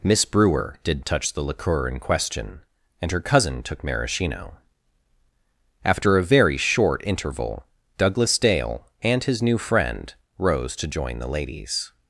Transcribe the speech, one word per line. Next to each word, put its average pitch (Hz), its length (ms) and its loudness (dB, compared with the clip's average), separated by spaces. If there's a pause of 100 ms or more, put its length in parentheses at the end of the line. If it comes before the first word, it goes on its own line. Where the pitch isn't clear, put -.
Miss 104 220 4
Brewer 98 560 2
did 73 220 -2
touch - 280 -2
the 76 100 -6
liqueur 71 440 -2
in 64 120 -6
question, - 600 -4 (400)
and 85 100 -4
her 87 100 -2
cousin 78 420 2
took - 200 -10
Maraschino. 73 720 -4 (1300)
After 95 320 4
a 92 60 4
very 90 340 6
short 85 480 2
interval, 65 600 -4 (320)
Douglas 98 400 2
Dale 65 500 0 (140)
and 123 220 0
his 120 180 -2
new 117 160 2
friend 64 560 -2 (240)
rose 69 400 0
to - 100 -6
join 65 320 -4
the 60 100 -6
ladies. - 640 -6 (160)